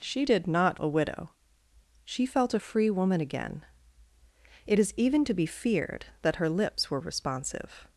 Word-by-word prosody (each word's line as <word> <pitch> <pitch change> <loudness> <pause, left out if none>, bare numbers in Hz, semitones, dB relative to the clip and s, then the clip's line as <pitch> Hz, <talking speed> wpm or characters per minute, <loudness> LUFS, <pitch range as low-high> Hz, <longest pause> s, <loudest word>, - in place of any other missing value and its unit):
She 275 +1 -2
did 210 -10 +3
not 175 +2 +3
a 155 - -2
widow; 150 0 -1 0.7
she 255 - -1
felt 255 -2 +1
a 220 - +3
free 220 +1 +1
woman 185 -3 +2
again. 145 - -6 1.0
It 210 0 +3
is 205 -2 +3
even 285 +5 +4
to 235 - -1
be 170 -3 +1
feared 205 +6 -2 0.2
that 160 -1 +2
her 165 -3 +1
lips 200 +6 0
were 140 - -2
responsive. 130 0 -6
195 Hz, 165 wpm, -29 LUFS, 160-235 Hz, 1.0 s, even